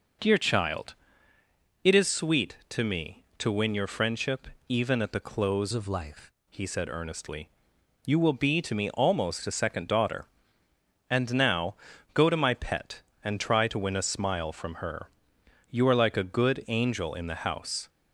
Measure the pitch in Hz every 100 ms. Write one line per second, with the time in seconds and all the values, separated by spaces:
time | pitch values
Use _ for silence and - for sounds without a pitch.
0 | _ _ 214 208 - 104 82 78 - -
1 | _ _ _ _ _ _ _ _ 185 196
2 | 190 - 160 160 92 - _ - 113 90
3 | 78 - _ _ 120 104 110 104 98 -
4 | 113 117 - 131 - - _ 120 120 127
5 | 104 101 - - 98 98 101 117 98 92
6 | 76 - - _ _ - 95 - 87 78
7 | 82 80 - 76 76 _ _ _ _ _
8 | - 156 165 135 143 160 - 107 104 -
9 | 143 190 90 - - - 110 - 85 107
10 | 107 - - _ _ _ _ _ _ _
11 | _ 127 120 127 135 87 85 - - -
12 | _ - 160 165 135 120 - - - -
13 | _ _ 107 104 - 110 113 110 95 95
14 | - - 98 90 78 - 85 82 85 76
15 | - _ _ _ _ _ _ 120 127 123
16 | 113 - 92 120 123 135 - 113 123 110
17 | 82 85 85 92 92 80 - - - _
18 | _